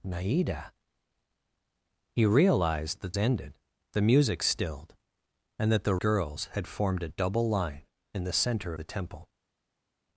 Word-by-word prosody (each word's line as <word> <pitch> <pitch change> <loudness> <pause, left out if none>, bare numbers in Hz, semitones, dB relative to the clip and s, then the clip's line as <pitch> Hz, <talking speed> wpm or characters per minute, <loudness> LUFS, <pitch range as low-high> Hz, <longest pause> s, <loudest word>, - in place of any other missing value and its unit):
Naida! 95 - -2 1.4
He 115 - +3
realized 85 - +3
that 90 -1 -8
ended, 110 +3 -1 0.3
the 105 - 0
music 125 +2 +4
stilled, 80 0 -1 0.6
and 110 0 +2
that 105 -3 +2
the 100 -3 +2
girls 90 -9 0
had - - -5
formed 95 -4 -2
a - - -6
double 95 +8 -1
line 85 -8 -2 0.3
in 95 -3 -4
the 90 - -4
center 100 -6 +1
the 80 - -10
temple. 90 +1 -9
95 Hz, 130 wpm, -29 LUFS, 85-110 Hz, 1.4 s, music